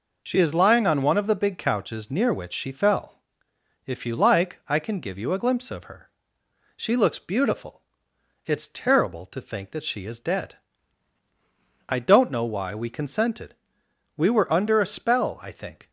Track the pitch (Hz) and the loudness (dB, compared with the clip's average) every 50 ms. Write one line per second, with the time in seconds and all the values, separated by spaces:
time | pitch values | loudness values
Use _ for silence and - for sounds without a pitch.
0 | _ _ _ _ _ - - 202 175 151 139 165 180 208 233 240 220 185 151 143 | _ _ _ _ _ -2 0 2 2 2 2 4 4 4 4 4 4 2 2 2
1 | 131 143 165 202 202 208 208 190 202 202 185 - - - 113 101 92 - 110 113 | 2 2 2 2 2 0 0 0 0 -2 -2 -2 -2 0 0 0 -4 -6 -8 -8
2 | 107 - 131 170 233 254 165 98 87 87 - - - 135 135 - 202 208 208 - | -6 -4 -2 0 0 0 0 -2 -4 -6 -8 -6 -6 -8 -4 2 2 2 2 2
3 | - - _ _ _ _ _ _ _ _ _ _ _ _ _ _ _ - 127 - | -2 -10 _ _ _ _ _ _ _ _ _ _ _ _ _ _ _ -8 -8 -4
4 | - 120 117 123 185 233 226 170 185 185 - _ _ - 143 156 - - 214 175 | -4 -4 0 2 4 4 4 4 2 -2 -6 _ _ -2 -2 -2 -2 -4 -6 -4
5 | 123 98 92 95 104 135 180 190 233 247 254 240 - - 104 87 - - - - | -6 -6 -6 -4 -4 -4 -2 -2 0 -2 -2 -2 -4 -8 -10 -10 -10 -14 -20 -20
6 | - _ _ _ _ _ _ _ _ _ _ _ _ _ _ - - - 233 254 | -20 _ _ _ _ _ _ _ _ _ _ _ _ _ _ -10 -4 -2 2 4
7 | 220 160 - - _ - 180 240 277 233 - - - - _ _ _ _ _ _ | 2 2 2 -2 _ -2 0 0 2 0 0 -4 -8 -16 _ _ _ _ _ _
8 | _ _ _ _ _ _ _ _ _ - 151 - - - _ - - 247 269 247 | _ _ _ _ _ _ _ _ _ -4 -4 -4 -4 -12 _ -6 0 4 4 4
9 | 117 95 87 82 90 _ - 135 - - - 101 98 _ - 120 - - - 104 | 4 0 -4 -10 -12 _ -10 -12 -8 -6 -8 -8 -8 _ -8 -8 -6 -6 -8 -6
10 | 92 104 117 - _ 156 185 190 - - - _ _ _ _ _ _ _ _ _ | -6 -8 -8 -6 _ -2 -2 -2 -4 -8 -16 _ _ _ _ _ _ _ _ _
11 | _ _ _ _ _ _ _ _ _ _ _ _ _ _ _ _ _ - 131 127 | _ _ _ _ _ _ _ _ _ _ _ _ _ _ _ _ _ -4 -4 -2
12 | 123 - 190 - 254 - 135 117 120 117 107 101 95 92 101 107 117 117 - - | 6 6 8 8 8 4 0 -2 -2 -2 -2 -2 -4 -4 -4 -4 -6 -6 -4 -6
13 | 147 143 - - 220 240 226 - 82 - - _ _ _ _ _ _ _ _ _ | -6 -2 0 0 0 0 -2 -6 -12 -16 -16 _ _ _ _ _ _ _ _ _
14 | _ _ _ - 151 208 240 226 175 - 160 180 208 220 220 220 196 - - - | _ _ _ 0 2 4 4 4 2 4 2 2 2 2 2 2 2 0 -4 -4
15 | - 220 240 254 214 120 90 - - 98 - - - 87 80 _ - _ | 0 0 2 2 2 -2 -4 -8 -12 -14 -12 -10 -12 -12 -12 _ -20 _